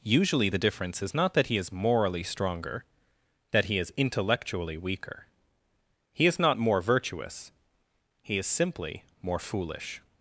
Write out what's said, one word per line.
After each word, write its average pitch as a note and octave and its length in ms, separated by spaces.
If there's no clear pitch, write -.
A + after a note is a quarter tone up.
Usually B2 460
the F#2+ 120
difference F#2 440
is G2 140
not F3+ 180
that - 140
he A#2 100
is F#2 160
morally F#2+ 500
stronger, E2+ 640
that G#2 140
he G2 140
is F2 180
intellectually G2 800
weaker. F#2 500
He D#3+ 140
is E3+ 120
not D3+ 200
more G#2+ 220
virtuous. F#2 720
He G#2 160
is F#2+ 100
simply F#2 580
more F2+ 160
foolish. E2 640